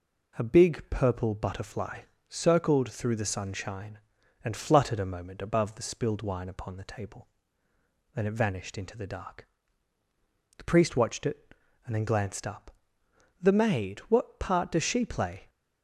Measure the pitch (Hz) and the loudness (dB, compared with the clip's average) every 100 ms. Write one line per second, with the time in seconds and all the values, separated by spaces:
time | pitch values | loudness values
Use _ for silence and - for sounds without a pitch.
0 | _ _ _ - 117 165 180 151 - - | _ _ _ -8 6 8 8 4 -6 2
1 | 131 117 113 104 104 - 107 - 90 - | 2 4 -2 0 -4 -4 -8 -6 -8 -10
2 | - _ _ - 175 170 165 143 117 - | -16 _ _ 0 2 4 4 2 2 -4
3 | 120 110 104 - 98 95 - 95 98 104 | -2 -2 -2 -4 -6 -6 -8 -8 -12 -16
4 | _ _ _ _ 120 104 - 151 - 104 | _ _ _ _ -8 -8 6 6 6 -4
5 | 92 87 90 95 98 113 104 107 - - | -4 -6 -10 -10 -2 0 0 -4 -12 -2
6 | 117 107 104 90 92 90 - 92 - - | -2 0 -4 -4 -6 -10 -12 -12 -14 -12
7 | 101 131 - _ _ _ _ _ _ _ | -12 -14 -20 _ _ _ _ _ _ _
8 | _ - 104 110 107 95 - - 92 117 | _ -4 -4 0 0 0 -10 -10 -12 -10
9 | 98 92 - - - _ _ _ _ _ | -10 -10 -12 -18 -20 _ _ _ _ _
10 | _ _ _ _ _ - - 170 165 - | _ _ _ _ _ -16 4 4 4 2
11 | 110 - 143 - _ - _ _ - 110 | 0 0 -6 -6 _ -20 _ _ -6 -4
12 | 110 107 98 - 107 98 - _ _ _ | 2 2 0 -6 -10 -10 -18 _ _ _
13 | _ _ _ _ 180 202 226 139 95 101 | _ _ _ _ 4 4 2 0 -2 -8
14 | - 233 - _ - 180 180 165 - 240 | 2 2 2 _ 0 0 2 -2 0 -2
15 | 233 - 92 92 - _ _ _ | -2 -2 -4 -6 -20 _ _ _